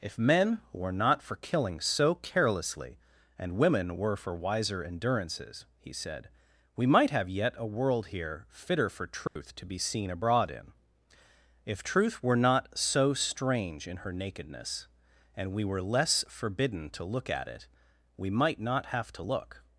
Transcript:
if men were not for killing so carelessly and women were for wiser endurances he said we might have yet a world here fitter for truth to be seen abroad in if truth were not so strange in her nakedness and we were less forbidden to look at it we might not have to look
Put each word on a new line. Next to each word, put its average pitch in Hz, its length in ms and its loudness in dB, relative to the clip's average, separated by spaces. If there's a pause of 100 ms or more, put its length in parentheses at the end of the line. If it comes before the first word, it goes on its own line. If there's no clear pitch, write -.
if - 160 -8
men 180 440 4 (120)
were 92 180 -4
not 110 300 2
for - 140 -8
killing 101 440 -2
so 151 360 2
carelessly 90 840 0 (420)
and 90 180 -4
women 101 400 4
were 104 180 0
for 92 200 -6
wiser 98 480 -2
endurances 87 840 -4 (140)
he - 140 -14
said - 360 -8 (460)
we 120 100 0
might 175 240 6
have 104 180 0
yet 98 300 -2
a 117 80 -4
world 117 420 0
here 82 420 -6
fitter 151 380 0
for 92 200 -6
truth - 480 -8
to - 100 -10
be 90 140 -8
seen 101 320 -2
abroad 113 400 2
in 53 220 -12 (920)
if 104 160 -4
truth 220 400 2
were 123 140 4
not 123 420 4
so 139 380 4
strange 104 720 -2
in 90 180 -6
her 92 80 -4
nakedness 87 720 -8 (460)
and 95 220 -4
we 107 80 2
were 98 180 0
less 120 480 2
forbidden 101 640 -2
to - 120 -10
look 110 280 -4
at 65 160 -2
it 60 200 -14 (480)
we 95 140 -4
might 135 300 0
not 123 280 -2
have 120 260 -4
to - 100 -10
look - 420 -6 (140)